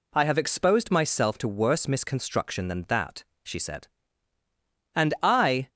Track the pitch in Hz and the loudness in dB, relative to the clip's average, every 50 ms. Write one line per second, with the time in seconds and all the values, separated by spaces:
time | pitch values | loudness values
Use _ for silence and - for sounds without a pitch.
0 | _ _ - 151 147 151 143 156 151 - - - - 180 202 233 - - 190 165 | _ _ 0 2 2 4 2 0 0 -2 -4 2 4 4 4 4 2 2 2 2
1 | 156 - - - 120 107 - - - 113 101 101 110 117 151 165 - 135 135 131 | 2 0 0 0 0 0 0 -2 -4 -4 0 0 2 2 2 0 0 -2 -2 -4
2 | - - 139 127 - - - 113 - - - - 92 90 90 90 87 - 117 110 | -2 -4 -6 -6 -6 -2 -4 -4 -4 -2 -6 -6 -4 -4 -4 -6 -4 -2 -2 -2
3 | 95 - - - - _ _ _ _ - - 85 - - 76 73 - _ _ _ | -2 -6 -10 -18 -20 _ _ _ _ -10 -10 -8 -8 -8 -10 -12 -14 _ _ _
4 | _ _ _ _ _ _ _ _ _ _ _ _ _ _ _ _ _ _ _ - | _ _ _ _ _ _ _ _ _ _ _ _ _ _ _ _ _ _ _ 0
5 | 156 151 147 - - 185 233 254 214 143 131 127 135 _ _ | 0 0 0 0 2 2 4 4 4 2 2 0 -4 _ _